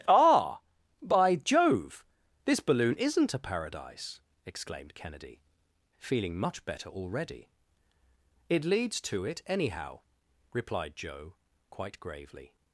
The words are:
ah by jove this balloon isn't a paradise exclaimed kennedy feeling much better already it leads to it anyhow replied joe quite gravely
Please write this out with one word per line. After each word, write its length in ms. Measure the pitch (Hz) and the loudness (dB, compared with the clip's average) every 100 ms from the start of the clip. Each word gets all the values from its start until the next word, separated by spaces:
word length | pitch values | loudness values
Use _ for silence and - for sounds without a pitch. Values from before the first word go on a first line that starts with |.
| - | 8
ah 520 | 202 320 220 78 - _ _ _ _ | 8 10 6 4 -8 _ _ _ _
by 340 | 240 196 185 | 2 4 6
jove 680 | 175 - 302 349 107 69 - _ _ _ _ | 4 4 4 6 2 -2 -16 _ _ _ _
this 140 | - 196 | 0 0
balloon 360 | - 127 117 113 | 2 4 4 2
isn't 360 | 277 320 285 | 0 2 2
a 60 | - | 0
paradise 800 | - 90 78 76 64 - - - _ _ | -4 -6 -6 -10 -14 -14 -14 -14 _ _
exclaimed 500 | - - - 73 73 | -16 -14 -10 -12 -12
kennedy 460 | - 85 73 64 - _ _ _ _ _ _ | -14 -12 -12 -16 -18 _ _ _ _ _ _
feeling 400 | - 127 92 85 | -2 -2 0 -2
much 280 | 143 - | -4 -6
better 240 | - 80 78 | -10 -10 -10
already 640 | 87 92 117 170 60 - _ _ _ _ _ _ _ _ _ _ | -10 -8 -6 -8 -12 -18 _ _ _ _ _ _ _ _ _ _
it 160 | 170 | -2
leads 360 | 160 202 240 - | 0 -2 -2 -6
to 240 | - 98 98 | -6 -6 -6
it 160 | 170 - | -8 -6
anyhow 540 | 190 135 80 71 65 _ _ _ _ _ | -4 -4 -6 -12 -14 _ _ _ _ _
replied 420 | 120 - 101 76 - | -6 -4 -6 -6 -10
joe 400 | - 71 78 _ _ _ _ | -12 -12 -16 _ _ _ _
quite 300 | - 98 - | -12 -12 -12
gravely 540 | 90 73 69 71 67 _ _ | -14 -14 -16 -18 -20 _ _